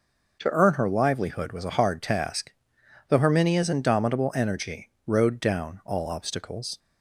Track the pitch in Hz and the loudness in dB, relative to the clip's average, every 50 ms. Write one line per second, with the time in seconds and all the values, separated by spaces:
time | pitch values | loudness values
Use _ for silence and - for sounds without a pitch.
0 | _ _ _ _ _ _ _ _ - - - 160 185 202 151 135 113 98 95 107 | _ _ _ _ _ _ _ _ -4 -2 2 4 4 4 4 2 0 0 2 2
1 | 127 143 139 131 98 82 - - 82 - - 87 92 87 - - 117 98 87 80 | 2 2 2 0 -4 -4 -4 -6 -6 -6 -8 -8 -8 -2 0 2 2 2 0 -2
2 | - - 110 92 76 - - - - - _ _ _ _ _ _ _ _ - - | -2 -2 -2 -2 -2 -4 -6 -10 -10 -12 _ _ _ _ _ _ _ _ -20 -20
3 | _ _ 147 131 143 156 151 165 165 170 170 175 175 170 156 139 131 131 113 107 | _ _ 2 4 4 4 4 4 2 2 2 0 0 0 -2 0 2 2 2 2
4 | 107 117 - 127 131 135 - 135 117 107 95 92 - 95 82 - - _ _ _ | 2 0 0 0 0 -2 0 -2 -2 -2 -2 -4 -6 -10 -10 -12 -14 _ _ _
5 | _ - 107 110 117 117 120 120 - 113 98 87 80 78 90 98 _ - 101 90 | _ 0 4 4 4 4 2 0 0 0 0 0 -4 -8 -12 -14 _ -6 -4 -4
6 | 82 80 82 87 - - - 87 - - - 110 123 - - _ _ _ _ _ | -4 -4 -6 -8 -8 -8 -10 -10 -10 -10 -12 -10 -10 -12 -14 _ _ _ _ _